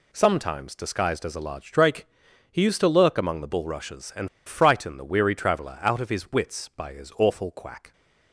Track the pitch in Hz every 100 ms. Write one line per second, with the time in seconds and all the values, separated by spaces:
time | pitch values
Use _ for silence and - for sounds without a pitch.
0 | _ - 214 185 87 73 67 - 87 -
1 | 90 85 85 78 76 71 - - 160 -
2 | - _ _ _ _ - 208 196 180 160
3 | 175 - 90 82 76 87 80 73 - 67
4 | - - 98 _ - - 156 135 85 67
5 | 69 98 101 101 101 80 69 67 101 117
6 | 123 104 - 131 - - - - 73 69
7 | 69 - 107 - 92 - - - - _
8 | _ _ _